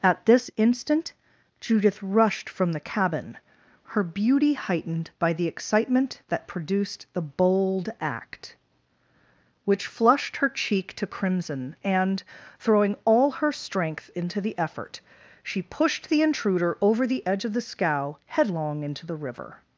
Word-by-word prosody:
At 185 -2 +4
this 245 +2 +6
instant 245 +9 +2 0.5
Judith 215 -2 +2
rushed 205 +1 +2
from 185 -2 0
the 155 - -3
cabin, 185 -1 -2 0.5
her 215 - +1
beauty 240 - +3
heightened 165 - -3
by 170 -1 +3
the 170 +1 -1
excitement 250 +9 0
that - - -3
produced 195 +4 -3
the 180 - -2
bold 185 +4 +1
act, - - -7 1.1
which 200 0 +1
flushed 245 +4 +3
her 275 - +3
cheek 200 -8 -2
to 205 - -3
crimson, 170 -8 -4
and, 190 0 +1 0.3
throwing 205 -2 +3
all 240 +6 +6
her 300 +2 0
strength 170 - -4
into 175 +3 -3
the 215 0 -4
effort, 165 -2 -5 0.4
she 190 - -3
pushed 305 - -1
the 310 -2 +3
intruder 195 - +1
over 220 +5 +4
the 260 -3 -2
edge 195 +1 0
of 235 -3 -3
the 240 - 0
scow, 150 -9 -2
headlong 155 - -1
into 145 +1 -7
the 165 -1 -6
river. 120 - -10
195 Hz, 145 wpm, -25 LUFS, 170-230 Hz, 1.1 s, this